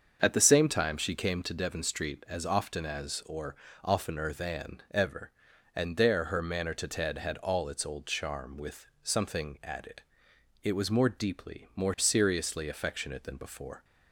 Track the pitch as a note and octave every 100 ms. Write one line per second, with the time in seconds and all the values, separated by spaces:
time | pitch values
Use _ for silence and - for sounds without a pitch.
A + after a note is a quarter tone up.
0 | _ _ G#2+ A2 - C#3+ D#3 - D#2 D2+
1 | - A2+ G2 F2+ - E2 F2+ E2 - -
2 | D#2 C#2 - F2 E2 G2 - F2+ D#2+ D2
3 | D2 - - D#2 D2+ - - - - G2+
4 | - D2+ D#2 D2 F2 D#2+ - - - G2+
5 | F#2 - - _ _ - _ - E2+ E2
6 | A#2 F#2+ E2 F#2 E2+ E2+ E2 D#2 D#2+ -
7 | D#2 C#2+ D#2+ D2+ - F#2 D2 C#2 D#2 D2+
8 | - - D2+ C#2+ C2 C#2 D2 - - _
9 | - A2+ G2 E2+ D2+ D2 - C#2 - -
10 | _ _ _ _ _ _ G#2 F#2+ G2+ A2
11 | B2+ - G#2 - - D#2+ - - F#2+ F#2+
12 | - A#2 G2+ F2 - - D#2 - E2 -
13 | D#2 C2+ - C#2 - - C2 - _ _
14 | _